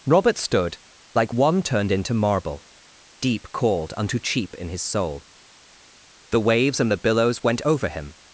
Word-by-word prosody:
Robert 190 - +5
stood 85 -3 0 0.4
like 115 0 +1
one 150 +10 +3
turned 100 -9 0
into 95 +5 0
marble. 100 -9 -1 0.6
Deep 120 -5 -2
called 80 -1 -1
unto 110 +3 -2
cheap 120 -4 -2
in 90 - -10
his 90 0 -7
soul. 85 -9 -3 1.1
The 115 - +3
waves 115 +5 +3
and 115 -5 +2
the 105 - +3
billows 115 +4 +2
went 120 0 +1
over 150 -2 +1
him. 75 -2 -11
115 Hz, 160 wpm, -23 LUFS, 95-125 Hz, 1.1 s, Robert